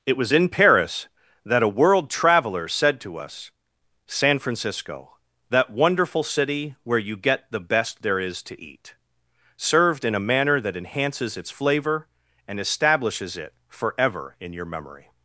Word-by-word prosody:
It 130 - 0
was 130 -1 -2
in 170 +5 +5
Paris - - +4 0.4
that 120 0 +2
a 110 - +4
world 145 - +3
traveler 165 - +3
said 145 - +1
to - - -12
us: - - -12 0.6
"San 140 0 +2
Francisco! 115 - -7 0.4
That 130 -2 +2
wonderful 165 +5 +1
city 145 -1 -3
where 120 -1 0
you 110 +1 -8
get 135 +7 0
the 110 - -5
best 110 +6 -2
there 95 - -1
is 90 -1 -7
to - - -15
eat, - - -19 0.6
served 170 -6 +2
in 115 -2 -1
a 100 0 -3
manner 140 +3 +3
that 105 - -6
enhances 135 +6 -5
its - - -10
flavor 150 +2 -2 0.4
and 100 0 -9
establishes 110 - 0
it - - -12
forever 70 0 -3
in 90 -1 -11
your 85 0 -10
memory." 75 -4 -13
130 Hz, 155 wpm, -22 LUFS, 100-145 Hz, 0.6 s, in